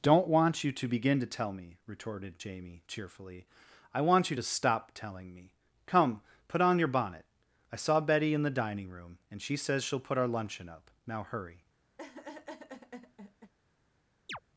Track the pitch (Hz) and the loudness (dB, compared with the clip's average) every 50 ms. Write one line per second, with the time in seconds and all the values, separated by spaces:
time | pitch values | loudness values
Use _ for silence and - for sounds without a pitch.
0 | - 160 151 175 185 165 156 160 165 165 160 - - 143 127 - - 120 123 117 | 8 8 6 6 6 4 4 4 4 4 2 0 -4 -4 -2 -2 -2 -2 -2 2
1 | 117 139 139 135 123 110 - - 113 104 95 95 90 85 85 _ _ - 104 - | 2 2 2 2 0 -2 -4 -4 -4 -4 -4 -8 -12 -16 -20 _ _ -14 -14 -10
2 | - 113 107 98 98 95 87 - - 104 95 92 90 87 85 85 _ - - 117 | -10 -10 -8 -8 -10 -12 -14 -12 -12 -12 -12 -12 -12 -14 -16 -18 _ -12 -10 -10
3 | 101 85 - - 98 92 90 90 - _ _ - - - - - - - - 127 | -10 -12 -14 -16 -16 -14 -14 -16 -18 _ _ -20 -20 -20 -20 -20 -20 -6 -2 0
4 | 147 165 180 185 175 - 156 123 - - - - - 127 113 110 - - _ - | 4 6 6 6 4 2 -2 -4 -2 -4 -4 2 2 2 2 2 -2 -10 _ -12
5 | - 104 95 92 92 92 90 90 90 95 _ _ _ _ _ _ _ - - 180 | -12 -10 -10 -12 -14 -14 -16 -18 -20 -20 _ _ _ _ _ _ _ 4 6 6
6 | 160 127 110 104 _ _ - _ _ _ - 165 180 180 180 175 165 139 127 131 | 6 6 2 -4 _ _ -20 _ _ _ 0 4 4 4 6 4 2 2 2 0
7 | 113 95 90 80 - _ _ _ _ _ _ _ _ _ - - - - 156 156 | 0 0 -6 -12 -18 _ _ _ _ _ _ _ _ _ -12 -4 2 4 4 4
8 | 156 151 156 151 151 156 151 147 147 147 135 127 113 107 104 101 98 92 90 87 | 4 4 4 4 4 2 2 2 2 0 0 0 -2 -2 -4 -6 -8 -8 -12 -14
9 | 87 87 87 _ _ _ 104 101 - - 139 143 - - 139 139 - - 143 127 | -14 -16 -18 _ _ _ -14 -12 -4 -4 -4 -2 0 0 0 0 0 -2 -4 -4
10 | - - 139 127 127 123 117 117 110 98 - - 92 85 82 78 _ - _ _ | -4 -2 0 0 2 2 0 -2 -4 -6 -10 -12 -14 -16 -16 -18 _ -20 _ _
11 | _ - 113 110 101 - - 110 95 85 85 87 _ _ _ _ _ _ _ - | _ -8 -8 -8 -6 -6 -8 -8 -8 -10 -16 -20 _ _ _ _ _ _ _ -18
12 | 320 269 - 311 - 294 294 302 - - 311 - 294 _ 262 262 - _ - 247 | -18 -16 -18 -16 -16 -16 -16 -14 -14 -16 -16 -16 -16 _ -18 -20 -18 _ -18 -18
13 | 240 _ _ - 202 202 _ _ 220 - _ _ _ _ _ _ _ _ _ _ | -18 _ _ -20 -20 -20 _ _ -20 -20 _ _ _ _ _ _ _ _ _ _
14 | _ _ _ _ _ - - - _ _ _ | _ _ _ _ _ -14 -14 -14 _ _ _